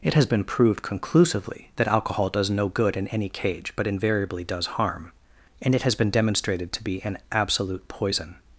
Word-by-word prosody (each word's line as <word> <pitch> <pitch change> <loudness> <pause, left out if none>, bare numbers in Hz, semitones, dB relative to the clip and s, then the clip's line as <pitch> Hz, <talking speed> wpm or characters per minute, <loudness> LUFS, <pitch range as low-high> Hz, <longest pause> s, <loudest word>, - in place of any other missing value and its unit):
It - - 0
has 150 -3 +7
been 115 -5 +1
proved 115 0 +3
conclusively 105 - +1
that 115 - +2
alcohol 105 -2 +1
does 100 0 0
no 100 -1 0
good 100 0 +1
in 95 +1 -3
any 110 -3 -3
cage, 90 -2 -4
but 105 - -1
invariably 100 -3 -1
does 90 0 -2
harm, - - -3 0.5
and 130 0 +2
it 130 - +2
has 125 -3 +3
been 105 -1 +1
demonstrated 100 -5 +1
to - - -4
be 95 -3 -5
an 100 -3 -5
absolute 95 -1 0
poison. 95 -4 -3
100 Hz, 190 wpm, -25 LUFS, 95-110 Hz, 0.5 s, has